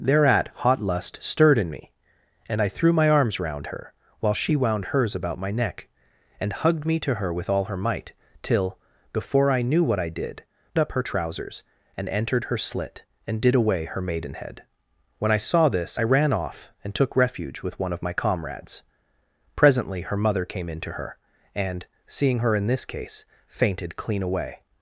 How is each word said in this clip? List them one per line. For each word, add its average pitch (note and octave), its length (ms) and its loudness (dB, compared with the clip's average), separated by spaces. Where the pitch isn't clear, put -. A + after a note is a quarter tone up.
Thereat C3+ 520 4
hot B2+ 260 2
lust F2+ 400 -4
stirred D3+ 380 4
in F2 100 0
me - 220 -12
and A2 120 -2
I G2+ 80 2
threw E3 220 2
my D#3+ 160 4
arms C#3+ 320 4
round D2+ 280 -4
her, - 260 -12
while G#2+ 140 2
she D3+ 240 0
wound A2 280 0
hers A#2+ 300 0
about E2+ 240 -4
my F#2+ 120 -4
neck G#2+ 360 -4
and G#2 120 -2
hugged D#3+ 340 0
me D#3+ 160 0
to B2+ 140 0
her G2 160 -2
with F2 180 -4
all G2 160 2
her G2+ 120 -6
might, F#2+ 360 -4
till, F#2+ 360 0
before C#3 360 2
I B2+ 120 0
knew C#3 220 2
what A2 160 2
I E2+ 100 -2
did, D#2+ 340 -8
up D#3 160 0
her B2+ 80 0
trousers - 600 -4
and F#2+ 100 -4
entered A2+ 380 0
her A#2+ 120 -4
slit - 460 -6
and A2 140 -2
did B2 140 6
away G2+ 300 2
her - 160 -6
maidenhead. E2 600 -6
When A2 140 0
I G#2+ 60 4
saw D#3+ 300 2
this, F#2 320 0
I A#2+ 60 0
ran C#3 280 2
off E2+ 400 -4
and G2+ 80 -6
took - 240 2
refuge F2+ 460 0
with F#2 160 -6
one F2+ 140 -2
of E2+ 100 -6
my F2 100 -4
comrades. E2 720 -4
Presently B2 480 4
her - 140 -4
mother G2+ 280 2
came F2 240 -6
in D#2+ 120 -6
to - 120 -8
her; - 240 -8
and, F#2 320 -4
seeing B2+ 340 0
her A2 180 2
in G2+ 100 0
this B2 180 0
case, - 400 -8
fainted F2+ 480 -2
clean G2+ 260 -2
away. F2+ 380 -2